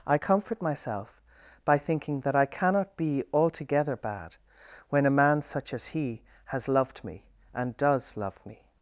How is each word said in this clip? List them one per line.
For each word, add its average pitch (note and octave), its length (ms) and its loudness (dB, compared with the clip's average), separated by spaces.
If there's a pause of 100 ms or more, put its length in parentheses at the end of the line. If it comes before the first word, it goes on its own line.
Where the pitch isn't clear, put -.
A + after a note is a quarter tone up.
I D3 120 2
comfort G3+ 460 0
myself C#3 600 -4 (440)
by D3 120 6
thinking D3 440 -2
that C#3 140 -2
I C#3 100 6
cannot F#3+ 520 0
be D3+ 260 -2 (100)
altogether D3 600 2
bad G2+ 420 -10 (520)
when C#3+ 160 4
a C#3 60 6
man C#3+ 300 4
such - 320 -6
as B2 140 -4
he B2+ 360 -6 (220)
has C3 220 -4
loved C3 360 0
me F2 220 -12 (280)
and B2 220 -4
does C#3+ 400 0
love G2+ 300 -6
me." - 220 -20 (140)